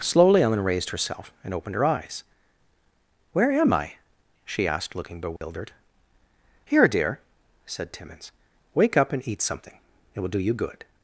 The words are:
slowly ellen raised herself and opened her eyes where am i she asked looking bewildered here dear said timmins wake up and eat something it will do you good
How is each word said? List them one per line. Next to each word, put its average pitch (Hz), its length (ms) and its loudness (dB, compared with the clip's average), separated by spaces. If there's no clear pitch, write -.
slowly 185 380 6
ellen 110 220 2
raised 90 260 0
herself - 420 -8
and 98 100 -6
opened 92 220 -6
her 117 100 2
eyes - 380 -4
where 233 180 2
am 294 200 2
i 76 220 -2
she - 240 -2
asked 80 300 -4
looking 85 260 -10
bewildered 82 520 -10
here 285 240 6
dear 95 320 0
said - 280 -10
timmins - 400 -18
wake 214 240 4
up 139 160 4
and 131 120 -6
eat 107 160 -6
something - 380 -8
it - 60 -8
will 90 160 -4
do 98 60 0
you 101 120 0
good 101 320 -6